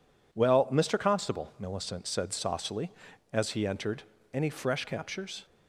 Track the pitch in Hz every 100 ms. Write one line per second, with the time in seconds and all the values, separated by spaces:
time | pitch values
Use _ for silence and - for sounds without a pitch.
0 | _ _ _ - 123 127 127 135 160 -
1 | 202 202 - 90 76 - 92 98 - 90
2 | - - 92 - 95 87 - 101 175 -
3 | - - _ 110 110 110 101 98 107 120
4 | - _ _ 131 151 - 131 131 - 113
5 | - - 190 - - _